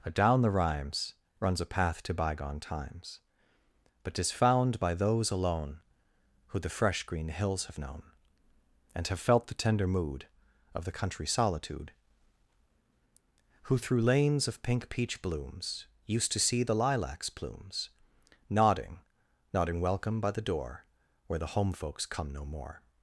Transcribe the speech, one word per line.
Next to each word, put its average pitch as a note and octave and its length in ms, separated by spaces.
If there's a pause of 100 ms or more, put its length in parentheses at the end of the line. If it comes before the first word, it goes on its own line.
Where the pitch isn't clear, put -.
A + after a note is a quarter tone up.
Adown A2+ 380
the A#2 80
rhymes D#2 640 (260)
Runs F#2 220
a F2 40
path F2 380
to - 100
bygone D2 460
times; D#2 600 (840)
But - 120
'tis F2+ 160
found B2+ 480
by F2 160
those G#2+ 340
alone, E2 520 (680)
Who G2 120
the F2+ 100
fresh - 340
green D#2+ 260
hills F#2+ 360
have - 140
known, C#2 260 (920)
And E2+ 140
have F#2 120
felt A#2+ 280
the - 60
tender G#2+ 320
mood E2 420 (440)
Of F2+ 120
the F#2 80
country - 340
solitude; E2+ 680 (1700)
Who C3 160
through A#2+ 240
lanes C#3+ 440
of - 160
pink B2 260
peach - 320
blooms D#2+ 680 (200)
Used A2 260
to G#2+ 60
see A#2+ 240
the A2 140
lilac's A2 520
plumes - 640 (580)
Nodding G2+ 520 (520)
Nodding E2+ 280
welcome G2 400
by G#2 100
the G#2+ 100
door C#2 440 (420)
Where E2 140
the E2 140
home G2+ 180
folks - 340
come D2+ 240
no C#2+ 140
more. C#2+ 380 (200)